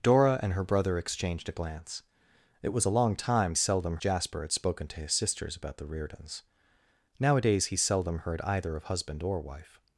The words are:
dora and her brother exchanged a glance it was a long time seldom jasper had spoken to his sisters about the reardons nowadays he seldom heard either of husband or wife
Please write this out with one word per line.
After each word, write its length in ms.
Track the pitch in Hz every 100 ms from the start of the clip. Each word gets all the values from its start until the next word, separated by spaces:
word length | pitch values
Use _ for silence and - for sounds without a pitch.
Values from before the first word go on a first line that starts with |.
dora 360 | 120 131 135 131
and 120 | 104
her 100 | 92
brother 340 | 92 98 95 87
exchanged 520 | - - 90 85 -
a 20 |
glance 520 | - 82 78 - - _ _ _ _ _ _
it 80 | -
was 160 | 117
a 40 | 98
long 260 | 110 120
time 400 | 95 - 117 92
seldom 420 | 82 - 95 85 82
jasper 460 | 98 92 - 80
had 100 | 76
spoken 340 | - 90 85 73
to 120 | -
his 120 | 78
sisters 440 | - 107 - - -
about 200 | 71 -
the 80 |
reardons 580 | 76 78 76 - 78 - _ _ _ _ _ _ _ _
nowadays 480 | 135 139 117 101 -
he 100 | 95
seldom 420 | - 98 87 82
heard 220 | 87 82
either 340 | - 98 82 78
of 80 |
husband 380 | - 92 - 76
or 180 | 87 92
wife 400 | 69 71 82 - _